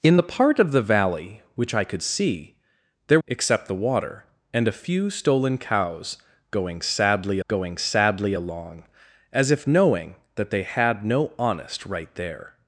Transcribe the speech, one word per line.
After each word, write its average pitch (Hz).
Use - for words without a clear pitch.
In 170
the 175
part 285
of 175
the 135
valley 98
which 120
I 107
could 92
see, 104
there 156
except -
the 95
water, 120
and 120
a -
few 190
stolen 135
cows, 87
going 90
sadly 101
going 90
sadly 104
along, 85
as 135
if 143
knowing 131
that 104
they 98
had 117
no 131
honest 110
right 87
there. 85